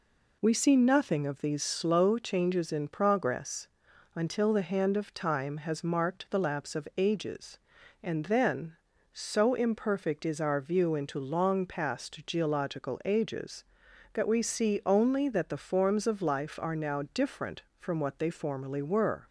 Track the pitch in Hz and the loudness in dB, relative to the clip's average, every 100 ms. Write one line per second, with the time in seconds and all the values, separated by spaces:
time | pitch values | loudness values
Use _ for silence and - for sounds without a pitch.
0 | _ _ _ _ 214 226 - 269 247 277 | _ _ _ _ 2 4 6 6 6 4
1 | - 151 143 143 147 147 - - 165 170 | 4 0 0 -2 -2 -2 -4 -2 2 4
2 | 190 233 - 190 180 180 165 151 147 - | 4 2 -2 0 2 0 -2 -4 -6 0
3 | 202 202 123 123 143 - - _ _ - | 2 2 0 -2 -6 -12 -14 _ _ -20
4 | _ 170 165 - 214 214 180 196 190 202 | _ -6 -4 0 2 2 0 0 2 0
5 | 202 - 170 147 139 151 156 156 170 170 | -4 -6 -2 -2 -2 -6 -6 -4 0 0
6 | 170 - - 202 165 143 - 160 147 - | 0 -2 -4 0 0 -2 -6 -8 -6 0
7 | 196 202 110 - - - _ - - _ | 0 0 -4 -10 -14 -20 _ -20 -20 _
8 | - 160 156 226 233 131 165 - _ _ | -4 -4 0 2 2 0 -8 -14 _ _
9 | _ - - 214 220 262 233 214 220 196 | _ -14 -4 2 2 4 0 0 -2 0
10 | 170 151 165 151 151 143 139 180 170 156 | 0 -2 -4 0 0 0 2 2 2 2
11 | 139 147 131 160 190 190 180 - 147 123 | -2 -6 -2 0 2 2 -2 -2 -2 -4
12 | - - - 170 156 147 139 135 - 120 | -8 -14 -6 -2 0 0 -2 -6 -6 -6
13 | - 214 220 - - - _ _ - - | 0 0 0 -6 -10 -14 _ _ -20 -20
14 | - - 208 233 220 - 226 202 - 202 | -8 -4 0 0 0 0 0 0 2 4
15 | 240 269 285 208 - 147 - 185 190 208 | 4 2 0 0 -2 -6 -2 2 2 2
16 | 226 208 165 135 151 - 165 160 151 143 | 0 0 0 -2 -4 -6 -6 -4 -2 -2
17 | 143 - 277 - 113 78 _ _ - 160 | -4 -2 -2 -2 -8 -8 _ _ -4 -2
18 | 143 - 160 - 151 135 135 143 143 208 | -2 -2 -4 -2 -6 -6 -6 -6 -2 0
19 | 190 80 - | 0 -2 -8